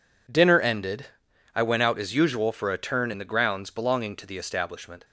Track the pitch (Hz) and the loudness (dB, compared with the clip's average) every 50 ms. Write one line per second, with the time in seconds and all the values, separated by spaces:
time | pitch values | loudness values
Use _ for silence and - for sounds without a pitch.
0 | _ _ _ _ _ - 123 151 175 180 175 170 98 120 113 104 95 95 101 120 | _ _ _ _ _ -2 4 6 6 8 6 6 4 2 0 -2 -4 -6 -6 -8
1 | - - _ _ _ _ _ _ _ _ _ 113 117 113 117 117 120 120 107 98 | -10 -18 _ _ _ _ _ _ _ _ _ 0 2 2 2 2 2 2 2 0
2 | 104 92 107 139 165 160 123 113 107 113 110 - 110 98 95 92 - - 135 127 | -6 -2 2 2 2 2 2 0 -2 -2 -2 -2 -4 -4 -4 -4 -4 -4 -2 -2
3 | 123 117 104 98 101 95 110 113 120 110 98 95 98 - _ 117 113 123 127 123 | -2 -2 -4 -8 -8 -2 0 0 2 0 0 -4 -8 -10 _ -4 -2 0 0 0
4 | 113 104 101 - - 95 98 90 85 - - 92 87 87 87 - - - 87 90 | -2 -6 -8 -12 -12 -12 -10 -10 -8 -6 -4 -4 -4 -4 -8 -16 -14 -18 -18 -20
5 | - _ | -20 _